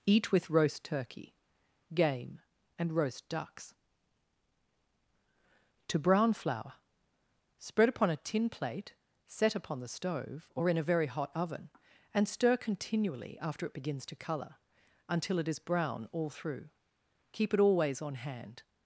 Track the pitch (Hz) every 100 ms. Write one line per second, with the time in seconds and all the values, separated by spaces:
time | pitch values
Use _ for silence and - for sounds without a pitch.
0 | - 214 - 185 - 160 151 - - 147
1 | 120 - - _ _ _ _ _ _ 165
2 | 156 131 127 139 _ _ _ - 170 160
3 | 143 - _ 165 160 - - _ _ _
4 | _ _ _ _ _ _ _ _ _ _
5 | _ _ _ _ _ _ _ _ - 165
6 | 156 190 226 208 156 113 135 - _ _
7 | _ _ _ _ _ _ - - 233 -
8 | 196 156 - 220 226 - 131 139 - _
9 | _ _ _ - 220 208 - 135 123 -
10 | 180 156 - 139 - - 175 165 151 170
11 | 151 127 139 160 170 - - _ _ -
12 | _ 208 208 - 240 247 - 196 - 220
13 | 202 127 - - 160 - 160 - 135 139
14 | - 147 - 156 - - _ _ _ _
15 | - 170 - 180 160 151 - 175 151 117
16 | 113 170 151 - 160 127 151 _ _ _
17 | _ _ _ - 214 202 202 185 151 135
18 | 151 131 135 120 104 120 _ _